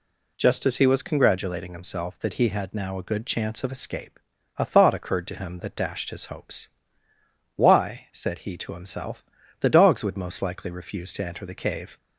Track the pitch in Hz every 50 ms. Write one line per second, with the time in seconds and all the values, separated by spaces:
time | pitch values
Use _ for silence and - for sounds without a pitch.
0 | _ _ _ _ _ _ _ - - 123 123 - - 135 - - 143 131 131 123
1 | - - 156 143 135 110 95 92 - 92 90 90 90 90 90 87 87 - - 90
2 | 85 90 - _ - 104 - - 123 107 92 104 98 92 - 104 98 92 95 95
3 | 92 - 107 104 113 - - 117 110 110 107 - - 127 131 - - - - 80
4 | - - _ _ _ _ _ _ _ _ _ - 123 - - 196 196 143 104 90
5 | - - 95 92 87 - 92 - 98 85 90 87 95 104 _ - 95 82 85 -
6 | - - 87 82 - - 80 78 - - - - - _ _ _ _ _ _ _
7 | _ _ _ _ _ _ _ _ _ _ _ - 113 156 190 107 92 95 110 120
8 | - _ - - - 104 87 - - 101 90 87 - - 90 90 90 - - 90
9 | - 113 113 - _ _ _ _ _ _ _ _ - 120 120 160 196 190 131 -
10 | - 101 92 101 90 87 - - 98 90 87 - - 95 87 90 - - - 90
11 | 87 - - - 98 87 85 - 98 90 92 - - 113 90 85 90 - - _
12 | _ _ _